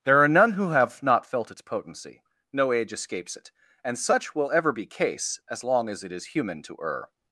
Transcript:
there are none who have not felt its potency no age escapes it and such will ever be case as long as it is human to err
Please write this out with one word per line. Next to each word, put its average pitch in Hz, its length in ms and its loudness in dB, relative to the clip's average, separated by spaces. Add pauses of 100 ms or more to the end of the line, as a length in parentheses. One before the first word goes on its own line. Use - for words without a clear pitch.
there 139 200 6
are 147 40 6
none 190 260 6
who 190 160 -2
have 131 340 2
not 127 220 4
felt 120 260 -4
its - 120 -18
potency 82 600 -10 (300)
no 135 200 0
age 110 220 -2
escapes - 420 -10
it - 160 -20 (320)
and 120 140 -6
such - 360 -2
will 139 180 -2
ever 160 200 2
be 107 160 -8
case - 540 -4 (100)
as 120 140 -10
long 120 240 0
as 98 160 -8
it 90 80 -10
is 90 140 -10
human 92 380 -4
to - 180 -16
err 71 280 -6 (220)